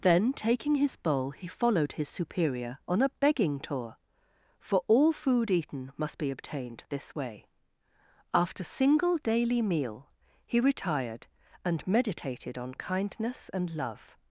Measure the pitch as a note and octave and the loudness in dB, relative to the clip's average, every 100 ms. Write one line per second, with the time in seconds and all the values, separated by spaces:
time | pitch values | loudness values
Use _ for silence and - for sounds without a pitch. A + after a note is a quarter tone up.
0 | F#3 E3+ A3+ - A3+ B3 D4 C#4+ C#4 - | 4 4 2 -2 0 0 2 2 2 0
1 | E3 C#3 C3 - F3 - A#3+ G3 D3 - | 0 0 -2 -6 -12 0 2 2 0 -2
2 | D3 - E3+ - D#3+ B2+ A#2+ C3 - F3+ | -6 -4 -4 0 -2 -2 -6 -8 -2 0
3 | C4+ _ C#4 D4 E3 C#3+ - C3+ A#2 - | 0 _ 2 2 0 0 -4 -6 -6 -12
4 | _ _ _ _ _ _ - G3+ - A#3 | _ _ _ _ _ _ -2 -2 4 6
5 | D#4 D#4 C#4 B3 A3+ F3+ - C#3 C3 - | 6 4 2 2 4 0 0 -8 -8 -4
6 | D3+ - C#3+ C3 - D3 B2 A#2 - C#3 | -6 -2 -4 -4 -6 -6 -6 -10 -8 -8
7 | - D#3 C3 G#2+ _ _ _ _ _ _ | -6 -6 -6 -8 _ _ _ _ _ _
8 | _ _ _ F3 F3 - F#3 - C4+ D4+ | _ _ _ 0 0 -4 -8 2 4 4
9 | F4 F4 - A#3 A#3 A#3+ G#3+ E3 B2 G#2+ | 4 0 0 0 2 0 2 0 0 -6
10 | - _ _ _ _ A#3+ C4 - G3 D3 | -16 _ _ _ _ 2 2 0 -2 -2
11 | A#2+ A2+ - _ _ - F3 E3+ - G#3+ | -2 -8 -14 _ _ -6 -2 -2 2 2
12 | A#3+ - C#3 B2 C3+ B2+ B2+ B2+ - F#3 | 2 -4 -6 -6 -8 -6 -8 -8 -4 -4
13 | G3+ - A3 - - F#3+ F3+ D#3+ B2+ G#2 | -4 -4 -6 -6 -8 -4 -4 -4 -6 -8
14 | - - _ | -18 -20 _